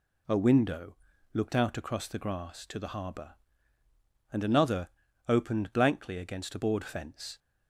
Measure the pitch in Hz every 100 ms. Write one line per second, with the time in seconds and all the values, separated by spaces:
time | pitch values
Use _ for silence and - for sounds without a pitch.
0 | _ _ - 107 110 135 101 82 90 -
1 | _ _ _ 110 107 127 120 - - 107
2 | - 107 104 92 85 - - 104 95 107
3 | 92 87 76 - _ _ _ _ _ _
4 | _ _ _ 107 104 127 151 95 87 _
5 | _ _ - 120 - 110 98 117 131 151
6 | - 90 90 95 90 - 110 107 - -
7 | 76 - - - _ _